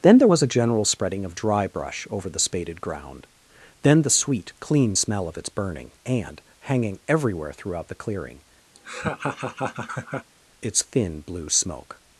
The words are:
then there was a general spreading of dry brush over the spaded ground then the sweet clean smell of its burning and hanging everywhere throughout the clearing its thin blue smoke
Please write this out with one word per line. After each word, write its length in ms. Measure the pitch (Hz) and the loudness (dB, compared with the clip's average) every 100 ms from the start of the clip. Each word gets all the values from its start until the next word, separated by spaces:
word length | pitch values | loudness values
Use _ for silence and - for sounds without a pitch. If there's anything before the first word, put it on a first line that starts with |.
then 160 | 170 254 | 10 10
there 100 | |
was 180 | 254 165 | 10 6
a 40 | 131 | 4
general 380 | 123 117 113 | 4 2 2
spreading 400 | 104 - 95 95 | 0 -2 -4 -4
of 100 | 92 | -8
dry 320 | 87 110 104 98 | -4 0 0 0
brush 400 | 92 69 - - | -4 -8 -10 -8
over 200 | 104 92 | -8 -6
the 100 | 73 | -4
spaded 400 | - 92 82 82 | -2 -2 -6 -8
ground 440 | 90 76 69 67 - _ _ - - _ | -8 -10 -12 -16 -20 _ _ -20 -20 _
then 180 | 143 151 | 6 6
the 80 | 143 | 4
sweet 440 | - - 123 - - | 0 0 -4 -4 -18
clean 360 | - 151 117 | 0 2 2
smell 340 | 95 - 104 87 | 2 0 -2 -4
of 100 | 80 | -8
its 120 | - | -8
burning 420 | - 98 73 60 _ | -6 -6 -6 -12 _
and 360 | 120 123 - 76 _ _ | -4 -2 -4 -14 _ _
hanging 380 | - 131 110 95 - | -2 -2 -2 -6 -2
everywhere 460 | 156 131 87 76 | 0 0 -2 -8
throughout 360 | 67 101 87 80 | -10 -8 -8 -10
the 60 | |
clearing 460 | - - 98 65 67 _ _ _ - - - 156 - 143 - 123 - 131 - - - - 131 - _ _ _ | -10 -6 -6 -8 -16 _ _ _ -20 -16 -8 -8 -6 -8 -6 -10 -6 -8 -8 -10 -10 -10 -12 -12 _ _ _
its 200 | 113 - | -4 -4
thin 400 | - 139 92 78 | -2 -2 -2 -6
blue 260 | 76 87 73 | -10 -10 -2
smoke 500 | - 92 69 - - _ | -2 -2 -8 -14 -20 _